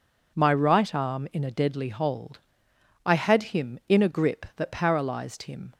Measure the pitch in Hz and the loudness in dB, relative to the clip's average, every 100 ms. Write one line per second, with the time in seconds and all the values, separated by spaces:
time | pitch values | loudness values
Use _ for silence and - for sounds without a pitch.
0 | _ _ _ - 147 143 147 180 208 151 | _ _ _ 0 2 4 4 4 2 -4
1 | 131 131 143 165 139 120 143 139 131 107 | -4 -6 -6 -6 -4 -2 -2 -2 -8 -2
2 | 151 123 117 - _ _ _ _ _ _ | -4 -4 -12 -20 _ _ _ _ _ _
3 | 180 170 - 220 214 180 123 123 _ 202 | 0 2 4 2 2 -4 -4 -10 _ 4
4 | 196 156 156 - - - - - 170 160 | 4 2 0 0 -14 -8 -8 -2 0 0
5 | 135 123 123 - - 135 123 | -2 -6 -10 -12 -14 -14 -14